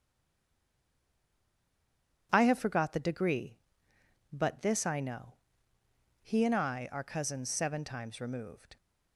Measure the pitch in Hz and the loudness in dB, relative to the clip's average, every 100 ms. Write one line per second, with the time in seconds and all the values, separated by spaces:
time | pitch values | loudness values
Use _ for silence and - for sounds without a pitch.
0 | _ _ _ _ _ _ _ _ _ _ | _ _ _ _ _ _ _ _ _ _
1 | _ _ _ _ _ _ _ _ _ _ | _ _ _ _ _ _ _ _ _ _
2 | _ _ _ 196 240 247 214 180 156 160 | _ _ _ 6 6 4 2 2 2 0
3 | 156 156 185 131 113 - _ _ _ _ | -2 0 0 0 -4 -16 _ _ _ _
4 | _ _ _ 143 151 - 202 220 180 147 | _ _ _ -2 -2 0 0 0 0 -2
5 | 135 117 123 _ _ _ _ _ _ _ | -4 -6 -12 _ _ _ _ _ _ _
6 | _ _ - 220 233 226 143 123 123 139 | _ _ 0 2 4 2 0 -2 -4 -6
7 | 135 165 143 139 127 - 156 151 147 131 | -4 -4 -2 -4 -4 -2 0 -2 -6 -6
8 | 117 - 123 127 107 - - - _ _ | -8 -8 -6 -6 -8 -14 -20 -20 _ _
9 | _ | _